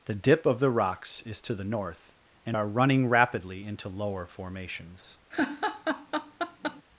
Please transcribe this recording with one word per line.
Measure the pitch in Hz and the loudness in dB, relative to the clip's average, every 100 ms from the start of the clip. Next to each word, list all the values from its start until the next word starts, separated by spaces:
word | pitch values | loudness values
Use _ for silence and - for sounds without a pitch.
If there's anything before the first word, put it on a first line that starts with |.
The | - | -6
dip | 104 131 160 151 | 0 4 6 4
of | 117 | 4
the | 135 | 2
rocks | 117 95 92 - - 113 | 4 2 -2 -10 -12 -12
is | 107 | -10
to | - | -6
the | 101 | -6
north | 98 113 92 85 - _ _ _ | -4 -4 -4 -10 -20 _ _ _
and | - | -4
are | 110 104 | -2 0
running | 107 135 135 127 | 4 6 6 6
rapidly | 117 123 107 92 92 104 | 6 6 2 -6 -10 -8
into | 101 104 | -8 -8
lower | 95 104 95 87 | -6 -4 -4 -8
formations. | - 92 95 92 - 85 90 - - _ - 277 - 427 - - - - 302 - - 339 - 294 285 _ | -10 -10 -10 -10 -12 -12 -16 -18 -18 _ -2 -2 -2 -6 -4 -6 -6 -4 -6 -6 -10 -10 -6 -10 -10 _